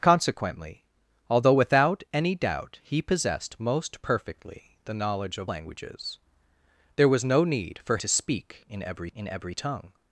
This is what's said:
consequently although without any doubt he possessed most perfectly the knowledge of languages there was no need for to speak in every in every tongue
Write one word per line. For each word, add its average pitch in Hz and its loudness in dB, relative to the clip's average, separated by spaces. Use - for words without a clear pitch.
consequently 101 0
although 123 6
without 139 4
any 170 0
doubt 87 -4
he 147 -2
possessed - -4
most 123 -4
perfectly - -6
the 110 -8
knowledge 101 -4
of 98 -8
languages - -10
there 143 6
was 127 4
no 135 4
need 117 -2
for 113 0
to 104 -6
speak - -4
in 101 -8
every 90 -8
in 101 -8
every 92 -6
tongue 92 -8